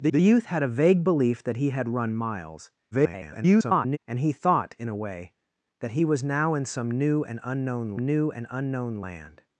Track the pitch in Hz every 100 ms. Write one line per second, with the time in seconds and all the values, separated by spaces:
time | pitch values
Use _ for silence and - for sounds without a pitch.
0 | 139 147 190 233 - 170 135 117 165 190
1 | 170 160 120 120 - 113 143 131 117 120
2 | 113 110 113 101 80 80 - _ _ 113
3 | 156 98 76 87 165 214 131 180 123 143
4 | - 120 156 139 180 160 90 - 117 104
5 | 107 90 90 _ _ _ _ _ 120 123
6 | 160 147 139 143 160 151 131 - 117 120
7 | 147 151 - 117 123 135 131 123 113 98
8 | 131 151 151 117 117 127 135 131 120 107
9 | 95 85 76 82 _